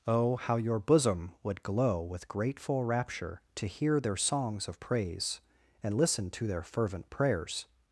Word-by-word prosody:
Oh, 120 Hz, +2 st, +4 dB
how 120 Hz, -1 st, 0 dB
your 115 Hz, -1 st, +1 dB
bosom 100 Hz, -, +5 dB
would 100 Hz, -2 st, -4 dB
glow 105 Hz, -3 st, +2 dB
with 90 Hz, +1 st, -9 dB
grateful 130 Hz, +4 st, -1 dB
rapture 120 Hz, +1 st, -2 dB
to 110 Hz, -, -3 dB
hear 150 Hz, +9 st, +2 dB
their 105 Hz, -7 st, -1 dB
songs 110 Hz, -3 st, +1 dB
of 90 Hz, -, -11 dB
praise, 105 Hz, -9 st, -1 dB, 0.4 s
and 105 Hz, -1 st, -2 dB
listen 115 Hz, -, +3 dB
to 115 Hz, -, -4 dB
their 90 Hz, -5 st, -2 dB
fervent 95 Hz, -3 st, -3 dB
prayers. 140 Hz, -2 st, 0 dB
115 Hz, 160 wpm, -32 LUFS, 95-125 Hz, 0.4 s, bosom